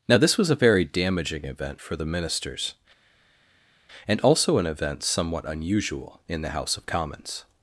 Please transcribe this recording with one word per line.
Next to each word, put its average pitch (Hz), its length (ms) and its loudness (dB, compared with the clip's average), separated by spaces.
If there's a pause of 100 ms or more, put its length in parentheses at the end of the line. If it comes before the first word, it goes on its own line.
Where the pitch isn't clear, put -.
Now 120 100 6
this 147 200 4
was 185 120 2
a 147 60 4
very 107 280 6
damaging 82 600 -2
event 69 360 -8
for - 180 -8
the 80 80 -6
ministers, 80 680 -6 (1300)
and 107 120 2
also 156 380 4
an 90 80 2
event 76 360 -4
somewhat 82 440 -2
unusual 80 840 -4
in 82 140 -6
the 76 80 -6
House 76 260 -4
of - 100 -16
Commons. - 580 -6 (180)